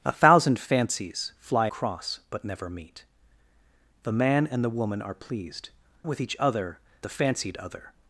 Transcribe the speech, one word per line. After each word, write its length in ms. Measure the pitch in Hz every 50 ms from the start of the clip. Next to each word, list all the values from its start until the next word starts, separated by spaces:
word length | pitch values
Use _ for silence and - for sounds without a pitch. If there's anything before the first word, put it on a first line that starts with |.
| _
A 80 | 139
thousand 480 | - - - 151 170 170 - 147 127 -
fancies 720 | - - 139 127 120 - - - 101 85 - - - - -
fly 320 | _ - - 131 117 113 107
cross, 500 | - - 127 110 90 82 - - - - _ _
but 120 | - 107
never 260 | - 101 95 - 95 87
meet; 360 | 87 87 80 80 _ - - _ _ _ _ _ _ _ _ _ _ _ _ _ _ _ _ _ _ _
the 80 | - 117
man 340 | 110 113 127 131 139 143 151
and 200 | 151 131 123 120
the 40 | 117
woman 320 | 113 117 113 107 101 104
are 140 | 98 98 95
pleased, 540 | _ - - 131 107 90 80 - - - - _ _ _ _ _ _ -
with 120 | 165 139 -
each 160 | 131 113 - -
other, 400 | 139 143 110 110 92 87 80 - _ _ _ _
the 80 | - 104
fancied 480 | - - 143 135 127 - - 98 85
other. 360 | - 92 87 - - - - _ _ _